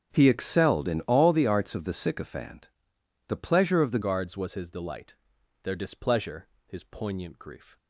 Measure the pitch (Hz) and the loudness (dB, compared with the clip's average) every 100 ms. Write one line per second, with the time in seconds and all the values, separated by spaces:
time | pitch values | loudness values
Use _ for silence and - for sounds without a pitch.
0 | _ - 135 123 - 170 160 82 87 80 | _ 6 6 6 0 2 4 2 0 -2
1 | - 127 165 160 123 104 101 101 78 - | 2 4 4 4 2 2 0 -6 -6 -4
2 | 165 - - 69 58 - - _ _ _ | -4 -6 -8 -10 -10 -16 -20 _ _ _
3 | _ _ _ 107 - 170 185 180 139 113 | _ _ _ -8 2 2 4 2 2 0
4 | 101 95 92 98 92 98 87 87 85 62 | 0 -2 -4 -6 -6 -6 -8 -8 -8 -10
5 | - _ _ _ _ _ 95 92 98 - | -14 _ _ _ _ _ -6 -6 -6 -4
6 | - 117 82 80 - _ _ 92 - - | 0 0 0 -12 -16 _ _ -14 -12 -8
7 | 107 95 87 - - 62 - _ | -6 -4 -8 -12 -18 -18 -20 _